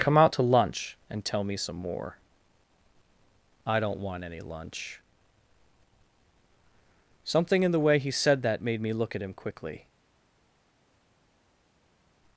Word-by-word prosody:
"Come 145 +2 +5
out 160 +1 +9
to 135 - +1
lunch 125 -1 +3 0.2
and 105 -1 -7
tell 105 -1 -1
me 100 0 -4
some 85 - -4
more." 90 0 -8 1.5
"I 110 0 +2
don't 100 -3 -3
want 90 -2 -7
any 85 -2 -11
lunch." 80 0 -10 2.2
Something 175 - +3
in 175 -2 +3
the 155 -2 +3
way 150 -1 +6
he 135 0 -4
said 140 0 +4
that 110 -3 0
made 115 -2 -2
me 110 0 -2
look 115 0 -3
at 105 - -5
him 95 -1 -8
quickly. - - -10
110 Hz, 130 wpm, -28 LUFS, 100-145 Hz, 2.2 s, out